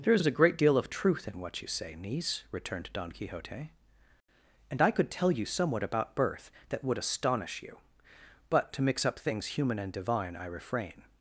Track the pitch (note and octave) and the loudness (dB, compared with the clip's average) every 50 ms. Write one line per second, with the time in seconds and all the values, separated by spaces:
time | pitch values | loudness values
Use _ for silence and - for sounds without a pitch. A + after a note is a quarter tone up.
0 | - A3 A3+ G3+ D#3 D3+ B2 C#3+ D#3 F3 F3+ - D3+ D3 C#3 B2+ - - - - | 6 6 4 6 6 2 6 6 6 6 6 6 6 6 6 6 2 0 -8 0
1 | - F#3+ E3 - - A2 G2 F#2 F2+ E2+ - - - - - - - D#2+ D#2 E2 | 2 2 2 2 -4 -10 -8 -6 -8 -8 -8 -8 -8 -6 -6 -6 -6 -8 -10 -10
2 | F#2 G2 A#2+ E3 E3 - - - - - - F#2 - - G2+ F2 E2 - - G#2 | -6 -6 -4 -4 -4 -4 -6 -8 -8 -8 -8 -8 -6 -6 -6 -6 -6 -6 -6 -6
3 | F2+ F2 - - G#2 F#2 F#2+ E2+ - - G2 A2+ D3+ D#3+ - _ _ _ _ _ | -6 -6 -8 -10 -10 -8 -8 -10 -10 -10 -10 -10 -10 -12 -14 _ _ _ _ _
4 | _ _ - _ _ _ _ _ _ _ _ _ _ _ C#3 B2 D3 G#3+ A3+ - | _ _ -20 _ _ _ _ _ _ _ _ _ _ _ 2 4 4 4 6 2
5 | E3 - - - F3 F#3 E3 A#2 G#2 - - - F3+ E3 A#2+ G#2+ G2+ - - A2+ | 0 0 0 2 2 2 4 2 0 -2 0 0 0 0 0 0 -2 0 0 -2
6 | A2 - _ - C3+ F#2+ D2+ - - - _ - - _ - - - B2+ A#2+ G#2+ | -2 -2 _ 2 2 2 0 -4 -14 -20 _ -20 -8 _ -6 -4 0 -2 -2 0
7 | - - - - - C3 B2+ A2+ F2+ - - - - - - - _ _ _ _ | -2 -4 -4 0 0 0 0 0 -2 -6 -10 -10 -12 -14 -16 -18 _ _ _ _
8 | _ - - - - - - _ _ _ E3 C#3+ - - - - C3+ C3+ B2+ - | _ -20 -20 -20 -20 -20 -20 _ _ _ 2 2 2 2 -2 0 2 2 2 2
9 | - C3 - - - D3+ A2+ G#2+ - - - - C#3+ B2+ A2+ G#2 G2+ F#2+ F2+ G2 | 0 0 -2 0 -4 -4 -4 -2 -6 -4 -2 0 0 0 0 -2 -4 -4 -6 -4
10 | F2+ G#2 A#2+ A2 F#2+ F2+ E2+ F2 F2+ F2 F2 E2 - - - A#2+ G#2 D#2+ - - | -2 0 0 0 0 -4 -6 -8 -8 -8 -8 -10 -6 -4 -4 -4 -4 -4 -10 -18
11 | - _ _ _ | -20 _ _ _